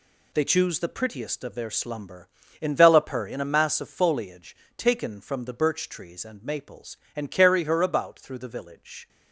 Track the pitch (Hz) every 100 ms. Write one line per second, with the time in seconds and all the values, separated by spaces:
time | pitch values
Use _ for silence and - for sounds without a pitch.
0 | _ _ _ 151 143 180 180 160 175 -
1 | 247 135 107 - 123 107 117 - 120 110
2 | 95 92 90 _ _ - 151 143 170 160
3 | - 135 101 135 143 151 156 - 143 -
4 | 180 139 98 90 - - _ - 240 240
5 | 123 104 - 131 123 117 156 151 - -
6 | 90 90 110 104 120 151 - 82 - -
7 | _ - 143 - 185 180 151 165 180 143
8 | 98 - - 127 123 117 85 82 - -
9 | - _ _